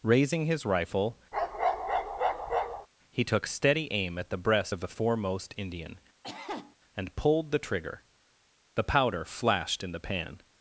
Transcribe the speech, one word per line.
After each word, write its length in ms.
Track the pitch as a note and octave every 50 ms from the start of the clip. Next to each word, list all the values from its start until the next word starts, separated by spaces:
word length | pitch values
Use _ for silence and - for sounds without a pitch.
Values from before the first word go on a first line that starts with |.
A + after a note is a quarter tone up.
| -
Raising 440 | A2 A#2 C3 C#3+ C3+ E3+ E3 D#3
his 180 | D#3+ E3 D3 -
rifle, 540 | G#2+ F#2+ F2+ E2+ - - G2 G2+ A2+ - - _ _ - - - - - - - - - - - - - - - - - - B4+ - - - - - A#4 - - - - - - _ _ _ _ _
he 140 | - - A#2
took 220 | - A2 G#2 -
steady 440 | - - - - C#3 D3 D#3 D#3 -
aim 260 | - G#2 F#2+ F2 E2+ F2
at 100 | F2+ _
the 100 | G2+ F2+
breast 380 | F2 A2+ A2 G#2 F#2 -
of 80 | G2+ F2
the 100 | F#2 -
foremost 640 | - - A2+ A2+ A#2 A2+ G#2 F#2+ F#2+ F#2+ - - -
Indian, 420 | - G2+ F#2 F2+ E2+ D#2+ D#2 - - _ _ _ _ _ - - - - - F4+ A#3 - - _ _ _ _ _
and 200 | G#2 F#2+ F2 _
pulled 360 | - - D3 D#3 D#3+ D#3+ D3
the 80 | D3+ D3
trigger. 440 | - - G#2 F2 D#2 D2+ - - _ _ _ _ _ _ _ _ _ _ _ _ _ _ _
The 80 | - A2
powder 420 | - - C#3+ C3+ A#2 F2+ E2+ D#2
flashed 580 | - - - - A2+ G#2 F2+ D#2+ - - - G2
in 80 | F2+
the 80 | E2+ E2+
pan. 420 | - - G2+ F2 D#2 - C#2+ - - _ _ _